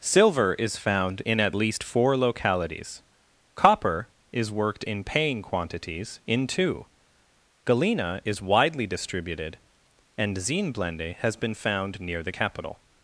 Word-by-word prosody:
Silver 195 - +6
is 110 -3 -2
found 95 -2 0
in 110 -1 +3
at 100 -2 +2
least 110 +1 0
four 130 +3 +3
localities; 95 -10 -1 0.5
copper - - +5 0.2
is 115 -3 -2
worked 105 0 -2
in 105 -3 -5
paying 145 -1 +1
quantities 90 +4 -6
in 125 +4 +2
two; 185 +8 -1 0.8
galena 125 - +2
is 105 -1 -3
widely 115 - +4
distributed; 85 -6 -6 0.6
and 100 -3 -1
zine 155 - -1
blende 85 -5 -5
has 115 -2 -1
been 115 -1 -4
found 100 -1 -2
near 85 -2 -5
the - - -5
capital. - - -4
105 Hz, 135 wpm, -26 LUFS, 95-120 Hz, 0.8 s, Silver